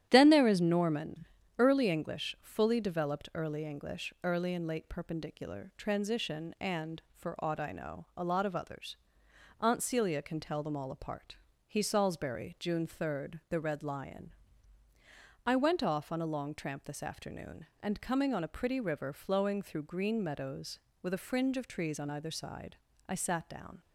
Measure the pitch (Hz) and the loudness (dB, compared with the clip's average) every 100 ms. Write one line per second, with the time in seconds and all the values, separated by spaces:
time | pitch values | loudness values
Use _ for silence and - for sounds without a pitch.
0 | _ 247 294 311 240 190 170 175 170 147 | _ 12 12 12 8 6 6 6 4 0
1 | 160 - 170 - _ - 254 277 226 156 | -4 -10 -16 -20 _ 4 6 6 4 2
2 | - - - - - - 220 233 202 165 | -2 -6 -6 -8 -8 2 4 4 0 -2
3 | 147 147 - 170 156 151 156 143 165 175 | -2 -4 -6 -6 -4 -4 -6 -8 -8 -8
4 | - - 180 175 180 180 165 160 - - | -10 -6 -2 0 -2 -2 -4 -4 -6 -10
5 | 165 165 151 - 82 101 190 - - 202 | -6 -6 -6 -10 -10 -10 -12 -8 -2 -2
6 | 202 233 - 151 165 - 196 170 160 165 | 0 -2 -4 -6 -8 -6 -4 -4 -6 -10
7 | _ _ 175 - 160 156 147 87 69 80 | _ _ -8 -4 -4 -2 -6 -8 -10 -12
8 | - - 175 180 202 175 - - - - | -14 -6 0 0 0 -2 -6 -12 -14 -16
9 | _ _ _ - - - 220 240 - 247 | _ _ _ -20 -20 0 0 2 0 2
10 | 202 147 - 156 - 151 151 147 135 147 | 2 0 -4 -8 -4 -4 -2 -4 -6 -8
11 | - - - - - _ _ 214 196 214 | -8 -10 -12 -20 -20 _ _ -2 2 2
12 | 196 170 139 117 - - 175 170 165 - | 2 0 -4 -4 -8 -6 -2 -2 -2 -4
13 | 160 143 147 160 _ 170 156 151 147 139 | -4 -4 -8 -12 _ -4 -2 -4 -4 -6
14 | 131 - 175 - - - - - - _ | -8 -12 -16 -20 -20 -20 -20 -20 -20 _
15 | - - - - - 262 294 349 208 151 | -20 -20 -20 -6 2 4 4 4 2 0
16 | - 165 165 151 143 156 151 139 - - | 0 -4 -2 -2 -4 -6 -8 -8 -10 -8
17 | - - - - - 87 - _ 208 202 | -8 -8 -12 -12 -12 -14 -18 _ -6 -4
18 | - 262 277 214 160 - 247 262 196 147 | -2 0 0 -2 -4 -4 -4 -2 -2 -4
19 | 139 - - 190 202 202 - 156 147 175 | -6 -8 0 2 2 -2 -4 -8 -6 -2
20 | 202 226 175 143 135 151 160 - _ _ | 0 0 -2 -4 -6 -8 -12 -14 _ _
21 | 226 185 - 254 262 262 240 - 160 151 | -4 -4 -2 0 0 -2 -6 -4 -4 -4
22 | 147 147 160 - 151 - - - _ _ | -6 -6 -6 -8 -8 -10 -12 -16 _ _
23 | - 185 - 165 - - - 175 _ | -8 -4 -2 -2 -4 -14 -12 -18 _